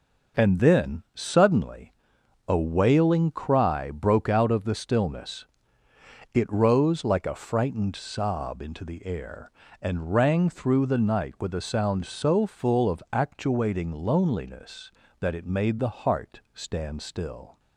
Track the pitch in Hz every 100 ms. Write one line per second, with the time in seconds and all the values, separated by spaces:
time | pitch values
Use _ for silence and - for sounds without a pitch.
0 | _ _ _ - 107 90 160 175 69 76
1 | _ - - 170 202 143 - 58 - _
2 | _ _ _ _ - 87 82 85 104 147
3 | 165 170 165 - - 135 101 73 69 76
4 | 98 107 - 107 113 113 104 107 - 120
5 | 92 65 - - - _ _ _ _ _
6 | - - - 123 110 104 110 127 151 165
7 | 120 95 - 71 - 113 131 117 101 -
8 | - - 104 85 65 62 76 80 85 82
9 | 92 85 60 - - _ - - - 87
10 | 80 107 135 165 175 - 127 135 135 127
11 | 107 110 76 - 95 90 - 113 104 95
12 | 80 - 147 190 214 - 123 120 117 82
13 | - - 143 - 139 120 113 92 85 76
14 | 87 160 180 98 64 64 - - - _
15 | _ _ 92 85 87 95 110 113 123 -
16 | 135 85 - - _ - - 82 76 76
17 | - - 78 62 64 _ _